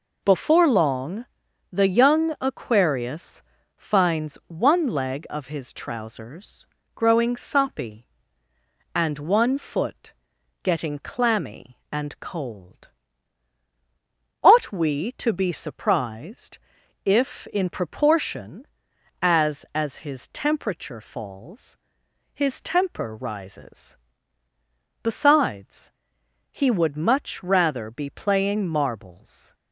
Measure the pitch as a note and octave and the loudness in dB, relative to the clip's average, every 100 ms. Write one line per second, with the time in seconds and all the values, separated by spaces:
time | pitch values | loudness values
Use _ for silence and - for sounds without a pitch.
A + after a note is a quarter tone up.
0 | _ _ - F#3+ - E4 E4 G#3+ D3+ C3 | _ _ 2 2 6 4 6 4 2 0
1 | C3+ G3+ B3+ _ _ _ _ F3 G3 F#3 | -4 -8 -12 _ _ _ _ 0 2 6
2 | C4+ D#4 D#4+ D4 C4+ - - A3 F3 C3 | 4 4 0 -2 -6 -6 0 2 4 0
3 | A#2+ D#3 - - _ _ _ _ - G3+ | -4 -6 -12 -20 _ _ _ _ 0 4
4 | F3+ D#3+ D#3 - _ E3 A#3+ F4+ D4 D#3 | 4 0 -4 -10 _ 0 2 4 0 -2
5 | C3 C3+ - D3+ C3+ D3 B2 - - A#2 | -2 -4 -6 -8 -6 -8 -8 -10 -8 -6
6 | A2 - A2+ D3+ - - _ _ _ - | -8 -10 -14 -16 -18 -20 _ _ _ 0
7 | A3+ A3+ A#3 A#3+ - C#4+ C4+ - A#2 G#2+ | 4 4 2 -4 0 0 0 -4 -10 -10
8 | _ _ _ _ _ _ _ _ _ F3 | _ _ _ _ _ _ _ _ _ -2
9 | E3 C#3+ D3+ G#3 A#3+ C#4 - G3 B2 - | -2 -2 0 2 2 0 -2 -2 -2 -6
10 | - _ _ _ _ _ - E3 D#3 D3 | -20 _ _ _ _ _ -2 -2 -2 -6
11 | - - A#3+ G#3+ B2+ - - - _ D3 | -8 -2 0 0 -4 -10 -20 -20 _ -6
12 | D3 - - E3+ C3 G#2 F2+ _ - _ | -6 -8 -10 -6 -6 -8 -16 _ -20 _
13 | _ _ _ _ _ _ _ _ _ _ | _ _ _ _ _ _ _ _ _ _
14 | _ _ _ _ D#4+ A#4+ - F#3 D#3+ C#3+ | _ _ _ _ 8 8 4 0 0 0
15 | G3+ - B3 F3 F#3 - D#3+ - A3 E3+ | -4 -2 -2 0 -2 -2 -6 -4 2 2
16 | B2 A2 D3+ A#3+ - - _ _ _ _ | 0 -6 -12 -14 -16 -16 _ _ _ _
17 | - G#3 C4 - - G3+ F#3 - F3 - | 2 2 2 -8 -6 -2 -2 -2 -6 2
18 | D4 D#4+ - B2+ G2 F3 C#4+ _ _ _ | 2 4 0 -8 -12 -16 -18 _ _ _
19 | _ _ F3+ E3 D3+ D3 - D#3+ D3+ - | _ _ 2 4 2 -2 -6 -4 -4 -6
20 | D3+ C3 - - D4 D#4 - E3+ - A#2 | -10 -10 -10 -4 -2 -2 -4 -8 -10 -12
21 | - B2 G#2 F#2+ A#2+ A3 - - _ _ | -10 -10 -8 -12 -16 -16 -18 -18 _ _
22 | _ _ _ _ C#4+ - - F4 F#4+ - | _ _ _ _ -2 -2 -2 0 0 -4
23 | A#2 A2 B2 G#2 F#2+ - - - - - | -8 -6 -6 -6 -10 -14 -18 -20 -20 -20
24 | _ _ _ _ _ _ _ _ _ _ | _ _ _ _ _ _ _ _ _ _
25 | A3+ - C#4+ D4+ F#3 G2+ G#2 - - _ | -6 2 4 6 2 -4 -16 -20 -20 _
26 | _ _ _ _ _ - C4+ G3 D#3+ C#3+ | _ _ _ _ _ -2 0 2 0 0
27 | E3+ B3+ - - F3+ F#3 E3 B2 A2 B2 | 0 0 -2 -10 0 2 2 -2 -8 -6
28 | C#3+ - - G3 G3 G#3 F#3 D#3 C#3 A2 | -8 -4 0 0 0 -2 -2 0 0 -2
29 | G#2 F2 - - - _ _ | -12 -20 -18 -16 -16 _ _